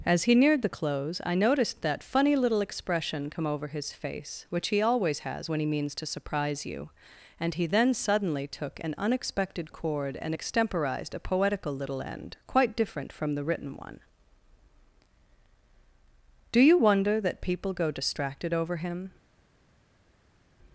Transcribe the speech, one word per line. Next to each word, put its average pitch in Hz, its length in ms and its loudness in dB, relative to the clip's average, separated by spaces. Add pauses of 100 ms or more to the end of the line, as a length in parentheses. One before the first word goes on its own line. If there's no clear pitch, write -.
As 175 180 4
he 240 120 6
neared 269 280 6
the 220 60 0
close 147 560 -4
I 175 100 -2
noticed 233 460 2
that 151 220 -2
funny 285 320 4
little 233 260 2
expression 160 680 -4
come 160 160 -4
over 147 220 -2
his 147 240 -6
face, - 580 -10
which 175 200 -2
he 208 120 2
always 214 380 2
has 147 320 -6
when 156 100 0
he 151 80 0
means 147 280 -2
to 156 120 -8
surprise 147 580 -4
you, - 240 -8 (520)
and 170 140 -2
he 170 120 0
then 233 260 4
suddenly 185 540 0
took - 340 -8
an 156 160 -4
unexpected 196 760 -4
chord 143 480 -4
and 160 120 -4
extemporized 156 840 -2
a - 40 -6
poetical 190 540 0
little 135 300 -4
end, - 420 -10
quite 262 300 2
different 143 360 -4
from 147 220 -4
the 143 100 -4
written 143 320 -4
one. - 260 -14 (2500)
Do 233 100 6
you 311 160 10
wonder 208 460 4
that 185 200 -2
people 185 300 -2
go 170 180 0
distracted 147 640 -4
over 165 240 -2
him? 175 340 -6 (1600)